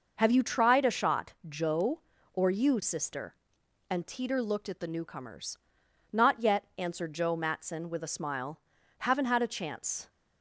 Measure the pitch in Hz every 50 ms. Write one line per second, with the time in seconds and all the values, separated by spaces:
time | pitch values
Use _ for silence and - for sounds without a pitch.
0 | _ _ _ - 220 220 240 254 254 - - - 226 233 254 277 277 240 - -
1 | 208 165 143 110 - - - _ - 160 143 147 160 156 156 165 185 240 320 -
2 | _ _ _ _ _ _ _ 185 185 185 190 202 247 294 269 220 - - - 147
3 | - - - 143 110 90 _ _ _ _ _ _ _ _ _ _ _ _ 185 175
4 | 170 - - - 254 240 269 262 233 208 208 208 _ - 180 _ 175 165 165 165
5 | 165 - - 147 127 117 92 - - - - _ _ _ _ _ _ _ _ _
6 | _ _ - 214 233 269 262 - 226 220 202 202 _ _ _ - 180 175 175 -
7 | 175 160 147 165 170 170 170 165 165 160 156 - - - 170 156 165 170 165 160
8 | 160 147 - - 156 147 139 131 127 143 160 _ _ _ _ _ _ _ _ _
9 | - 240 262 277 269 240 247 240 240 226 - - 190 151 123 - - - - -
10 | - _ _ _ _ _ _ _